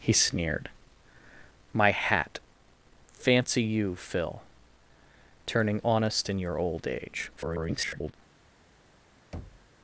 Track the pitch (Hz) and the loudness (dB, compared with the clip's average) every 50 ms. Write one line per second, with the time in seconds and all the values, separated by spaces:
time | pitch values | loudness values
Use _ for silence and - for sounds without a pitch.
0 | - - 107 - - - - 90 85 80 - - - - - - - - - _ | 2 4 4 4 4 2 2 -2 -2 -2 -2 -4 -6 -10 -18 -18 -20 -20 -20 _
1 | - - - - - - - - - - - - - - - 113 104 101 101 - | -20 -20 -20 -20 -20 -20 -20 -20 -20 -20 -20 -20 -20 -6 2 4 4 6 4 4
2 | - - 107 87 - - - - - _ _ _ _ - _ _ _ - - - | 0 2 2 2 2 -2 -8 -16 -16 _ _ _ _ -20 _ _ _ -20 -20 -20
3 | - - - - - 131 123 123 123 - - 139 113 110 110 110 104 95 90 87 | -20 -20 -20 -2 4 4 4 6 4 2 0 0 0 2 0 0 0 0 -2 -6
4 | - - - 92 82 - - - - - - - - _ - _ _ - - - | -8 -4 -2 -2 -2 -2 -6 -12 -16 -20 -20 -20 -20 _ -20 _ _ -20 -20 -20
5 | - - - - - - - - - - - 117 110 104 104 104 - 117 113 110 | -20 -20 -20 -20 -20 -20 -20 -16 -12 -2 0 2 2 2 0 0 2 2 2 4
6 | 110 107 - - - - 98 95 92 87 80 76 87 87 80 82 - - 64 57 | 2 2 0 -2 -2 -2 -2 -2 -2 -2 -2 -2 -2 -2 -2 -4 -4 -4 -4 -4
7 | - - - - - - - - - 82 82 - 80 - - - - - - - | -8 -10 -10 -10 -10 -10 -10 -8 -6 -4 -4 -4 -2 -4 -4 -4 -4 -6 -6 -8
8 | 78 78 - - - _ _ _ _ _ _ _ _ _ _ _ _ _ _ _ | -8 -8 -10 -14 -20 _ _ _ _ _ _ _ _ _ _ _ _ _ _ _
9 | _ _ _ _ _ _ - - - - - - _ _ _ _ | _ _ _ _ _ _ -14 -14 -14 -14 -20 -20 _ _ _ _